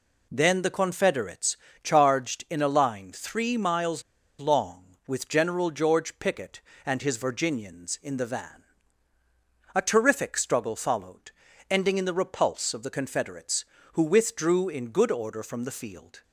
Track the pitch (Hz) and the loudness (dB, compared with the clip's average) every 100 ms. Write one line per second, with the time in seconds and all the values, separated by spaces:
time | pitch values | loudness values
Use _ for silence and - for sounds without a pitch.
0 | _ _ _ 117 165 185 180 - 185 170 | _ _ _ 2 4 4 0 0 -2 4
1 | 190 139 95 - - - - _ - 156 | 2 2 -6 -4 -6 -6 -16 _ 4 6
2 | 139 135 123 - - 156 147 143 131 104 | 8 4 -2 -12 -6 -2 2 4 4 0
3 | 95 - - 220 233 240 185 170 170 156 | -14 -14 -8 -4 -2 0 0 0 -2 -4
4 | - _ _ - 143 143 95 - - _ | -12 _ _ -4 2 2 2 -12 -20 _
5 | - 131 - 151 170 175 175 143 156 160 | -6 -6 0 2 2 0 -2 2 2 2
6 | 160 _ 196 - 92 - _ - - 131 | 0 _ -6 -6 -14 -18 _ -10 -4 -2
7 | 135 117 127 120 165 131 101 85 87 - | -2 -2 -4 -2 -2 -2 -8 -14 -10 -10
8 | 143 131 120 117 82 - _ _ _ _ | -8 -6 -4 -6 -8 -18 _ _ _ _
9 | _ _ _ _ _ _ _ 185 190 220 | _ _ _ _ _ _ _ -4 2 4
10 | 247 269 - - - 131 113 107 - 113 | 4 2 -4 -4 0 0 0 -6 -2 -2
11 | 92 92 - _ _ - _ 190 190 190 | -4 -20 -20 _ _ -20 _ 0 2 0
12 | 185 175 175 - 127 - - 120 123 - | -2 -2 -4 0 0 0 -6 -6 -8 -6
13 | 131 147 110 87 - - - _ - - | -4 -4 -4 -10 -6 -6 -6 _ -6 0
14 | 156 208 220 - 160 180 185 151 120 117 | 4 4 4 -2 2 2 0 -6 -4 0
15 | 226 120 110 110 - 120 123 - 110 85 | 2 0 -4 -8 -8 -6 -6 -8 -12 -14
16 | - - _ | -20 -20 _